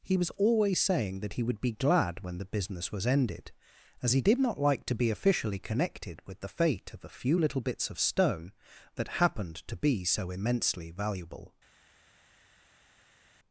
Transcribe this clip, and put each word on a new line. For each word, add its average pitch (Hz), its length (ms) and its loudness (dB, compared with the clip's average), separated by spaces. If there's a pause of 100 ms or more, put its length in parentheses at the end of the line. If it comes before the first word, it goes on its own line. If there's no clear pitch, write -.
He 185 160 0
was 175 140 0
always 208 500 2
saying 104 380 0
that 98 140 -4
he 123 100 0
would 113 180 -2
be 120 120 0
glad 120 480 2
when 90 160 -6
the 95 80 -6
business 95 460 -4
was 98 160 -2
ended, 127 440 0 (500)
as 117 120 2
he 131 80 4
did 220 180 6
not 254 200 0
like 143 280 0
to 120 80 0
be 113 160 2
officially 107 480 2
connected 113 680 -4
with 95 140 -12
the 95 100 -8
fate - 440 0
of - 120 -14
a - 100 -14
few 143 220 2
little 151 260 2
bits - 300 -4
of - 80 -10
stone 98 540 0 (420)
that - 240 -4
happened 98 380 0 (100)
to 92 100 -6
be 110 280 0
so 92 260 -2
immensely 95 600 -2
valuable." 90 640 -6 (2000)